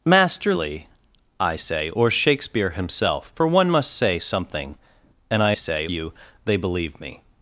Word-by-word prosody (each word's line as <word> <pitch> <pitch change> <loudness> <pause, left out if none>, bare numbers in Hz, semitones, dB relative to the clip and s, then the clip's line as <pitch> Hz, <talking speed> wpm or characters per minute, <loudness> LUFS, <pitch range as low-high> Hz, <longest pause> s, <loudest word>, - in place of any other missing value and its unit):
Masterly! 185 - +3 0.5
I - - -1
say, 75 +1 -2
or 115 +5 +2
Shakespeare 120 -8 +2
himself! 90 0 -1
(for 165 - +1
one 180 +2 +4
must 155 -6 +3
say 85 - +2
something) 75 -7 -2 0.5
and 110 -1 +2
I 105 - +4
say 75 -6 -1
you, 80 -2 -7 0.3
they 105 -1 +1
believe 90 -5 -5
me." - - -14
100 Hz, 145 wpm, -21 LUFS, -, 0.5 s, one